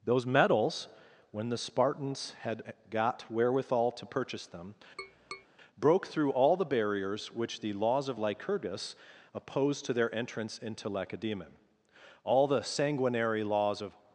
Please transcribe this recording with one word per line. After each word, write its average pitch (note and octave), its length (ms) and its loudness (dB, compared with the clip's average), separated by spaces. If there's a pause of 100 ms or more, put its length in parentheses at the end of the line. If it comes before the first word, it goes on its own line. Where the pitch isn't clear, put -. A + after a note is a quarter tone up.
Those B2 220 4
metals, C3 600 4 (440)
when A2 180 -4
the A#2+ 80 -2
Spartans C3+ 720 -2 (100)
had A2 320 -6 (160)
got A2 400 0
wherewithal B2 640 2
to - 140 -14
purchase A#2 420 -6
them, F2+ 280 -14 (1040)
broke E3 300 4
through D3 240 0
all C3+ 240 6
the F#3 100 -2
barriers G#2 680 -2
which A2+ 280 -4
the G#2+ 120 -4
laws A#2 360 0
of A#2+ 120 -6
Lycurgus G#2+ 800 -4 (400)
opposed C#3 500 -2
to C3+ 80 -4
their A#2 220 2
entrance A2+ 440 -6
into A2 300 -8
Lacedaemon. G2 640 -4 (680)
All C3+ 240 4
the C3 160 2
sanguinary B2 800 0
laws G#2 400 0
of G2 140 -12 (200)